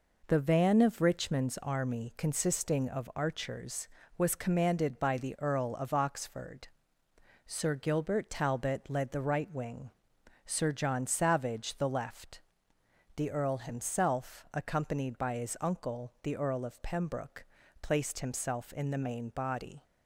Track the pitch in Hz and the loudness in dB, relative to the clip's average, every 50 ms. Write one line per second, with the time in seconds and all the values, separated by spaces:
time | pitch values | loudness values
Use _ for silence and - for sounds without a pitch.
0 | _ _ _ _ - - 165 151 139 151 165 165 175 190 208 226 233 226 - - | _ _ _ _ 0 2 2 2 4 4 6 6 6 8 8 8 6 6 4 4
1 | 165 170 175 - - - 156 135 131 127 - - - 143 139 135 131 127 120 117 | 4 4 4 2 -2 0 0 0 0 0 -2 -4 -4 -2 -2 -2 0 -2 -2 -4
2 | 113 120 - - - 156 143 - - - - - - - 160 139 131 123 - 135 | -6 -8 -6 -2 -2 0 0 2 0 0 0 0 0 0 2 2 2 0 -2 -4
3 | 120 - - - 147 160 - - - - 117 120 117 123 - - - - - - | -6 -6 -4 -2 -2 -2 -2 -4 -8 -8 -8 -8 -10 -8 -8 -10 -10 -10 -16 -20
4 | - _ - - 175 170 - - - 185 175 170 170 175 175 165 160 143 131 - | -20 _ 0 0 2 2 2 0 0 2 4 4 4 4 4 2 2 0 0 0
5 | - 135 131 127 127 131 - - 147 147 139 135 127 120 117 - 139 127 151 143 | 0 2 2 0 -2 -6 -6 -4 -2 0 0 0 0 -2 -2 -6 -4 0 2 2
6 | 139 139 - - - - - - - - - 139 - - _ _ _ _ _ _ | 2 2 -2 -8 -12 -10 -10 -12 -10 -10 -12 -16 -18 -20 _ _ _ _ _ _
7 | _ _ _ _ - - - _ _ - - - - 156 147 135 - 156 151 160 | _ _ _ _ -20 -20 -20 _ _ -10 -6 0 0 0 0 0 0 2 2 2
8 | 160 185 202 214 - _ - - 156 139 131 123 - 135 135 - - - 139 143 | 2 2 0 0 0 _ -2 0 2 2 2 2 2 0 -2 -2 -4 -2 -2 -2
9 | 139 127 - 143 131 143 147 151 156 208 160 131 120 117 120 127 135 117 _ _ | 0 0 -2 -2 0 2 0 0 0 -2 -6 -6 -6 -6 -8 -10 -12 -16 _ _
10 | _ _ _ _ _ - - _ _ - - - 165 156 143 - 151 139 131 127 | _ _ _ _ _ -20 -20 _ _ -6 -2 0 0 0 0 0 0 0 2 0
11 | 127 123 - - 170 165 165 151 127 120 117 113 113 - - - 143 135 131 131 | 0 0 0 2 4 4 4 4 2 -2 -4 -4 -6 -8 -2 0 0 2 2 0
12 | 117 113 - - - - - - _ _ _ _ _ _ _ _ _ _ _ _ | -2 -2 -8 -14 -18 -18 -18 -20 _ _ _ _ _ _ _ _ _ _ _ _
13 | _ _ - - 151 139 - 151 143 139 135 123 117 - 117 117 - - - - | _ _ -4 -2 -2 0 0 0 0 0 0 -2 -4 -8 -8 -6 -4 -2 2 4
14 | 185 160 127 127 - - - - - - - 147 - - - 151 151 - 156 143 | 4 4 4 2 -2 -8 -18 -20 -20 -4 -4 -4 -4 0 0 0 0 0 0 0
15 | 135 131 117 _ 131 127 120 120 120 117 - - - 170 185 - - 127 117 120 | 0 -2 -2 _ -2 -2 -2 -2 -4 -4 -4 -2 -2 -2 -2 -2 -2 -4 -4 -4
16 | 120 123 _ _ - 151 143 - 143 139 131 127 123 120 - - - - 170 175 | -8 -12 _ _ -4 -4 -2 0 0 0 0 -2 -4 -6 -8 -6 -4 -2 0 0
17 | 175 156 - - - - _ - - _ - - - - _ - - - 156 151 | -2 -2 -2 -6 -6 -10 _ -18 -20 _ -20 -20 -20 -20 _ -14 -2 0 2 2
18 | 139 - - - - 127 127 - - 135 123 120 - - - 143 143 139 139 139 | 2 -2 -6 -6 -6 -4 -4 -4 -2 -2 -4 -4 -6 -8 -6 -4 -2 -2 -2 -2
19 | 135 127 120 120 117 117 - 139 131 131 127 123 - - - 147 _ _ _ _ | -2 -2 -4 -4 -6 -6 -4 -4 -2 -2 -2 -4 -6 -10 -14 -18 _ _ _ _
20 | _ | _